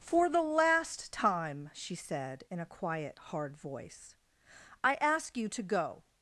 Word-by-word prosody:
'For 345 0 +4
the 345 0 +4
last 325 +1 +3
time,' 150 -4 0
she 180 - -8
said 130 -5 -7
in 180 - -7
a 170 - -6
quiet, 160 -4 -6
hard 150 -3 -7
voice, 145 -3 -12 0.7
'I 255 +2 +7
ask 310 -2 +2
you 220 -3 -2
to 240 - -5
go. 185 - -2
180 Hz, 155 wpm, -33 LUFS, -, 0.7 s, I